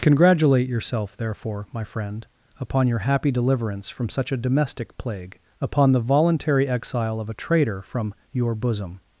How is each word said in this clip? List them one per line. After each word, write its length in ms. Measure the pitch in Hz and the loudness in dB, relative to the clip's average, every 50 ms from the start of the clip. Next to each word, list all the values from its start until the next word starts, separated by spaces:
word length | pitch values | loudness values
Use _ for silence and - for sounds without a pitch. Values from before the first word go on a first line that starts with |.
Congratulate 640 | - 151 147 139 170 185 180 156 156 143 135 127 127 | 6 4 6 6 6 6 6 6 4 4 4 4 2
yourself, 480 | 131 123 113 - - 123 113 104 98 - | 0 -2 -4 -4 -4 -4 -4 -4 -6 -6
therefore, 520 | - 117 113 107 - - 113 104 101 101 - | -6 -4 -4 -4 -6 -6 -8 -6 -6 -8 -8
my 120 | - 117 107 | -8 -8 -8
friend, 420 | - - 113 104 101 104 110 - _ _ _ _ _ _ - | -6 -6 -6 -6 -4 -6 -10 -12 _ _ _ _ _ _ -12
upon 280 | 120 _ - 135 131 | -8 _ 0 2 2
your 180 | 123 117 110 95 | 2 2 0 0
happy 240 | 135 139 135 - 147 | 0 0 2 0 0
deliverance 580 | 123 120 120 127 135 120 117 107 101 98 - | 0 2 2 2 0 0 0 -4 -4 -6 -10
from 220 | - - - 120 110 | -12 -6 -6 -6 -4
such 220 | - 135 127 - | -2 -4 -4 -2
a 60 | 139 | -4
domestic 600 | 120 113 127 127 147 151 - - - 117 _ _ | -4 0 0 2 2 0 -2 -4 -8 -10 _ _
plague, 420 | - - 127 104 95 90 92 - _ _ _ _ _ | -10 -8 -8 -8 -8 -10 -14 -16 _ _ _ _ _
upon 300 | 143 - - 143 139 135 | -6 -2 2 4 4 6
the 80 | 131 127 | 4 4
voluntary 680 | 113 120 139 147 160 170 170 151 - 156 143 135 139 | 2 2 2 4 4 2 2 0 0 0 2 2 2
exile 520 | 135 127 120 - - - 120 113 110 110 110 | 0 -2 -4 -4 -4 -4 -2 -2 -2 -4 -4
of 100 | 107 104 | -6 -8
a 60 | 110 | -8
traitor 480 | - - - 165 165 147 117 98 95 - | -10 -2 0 2 2 2 0 -2 -8 -12
from 320 | - - 120 110 107 101 _ _ _ | -6 -4 -4 -4 -4 -6 _ _ _
your 240 | - 127 120 117 113 | -2 -2 0 0 0
bosom. 460 | 107 117 123 110 101 98 87 92 92 _ _ _ _ | 0 -2 -2 -2 -2 -4 -8 -10 -16 _ _ _ _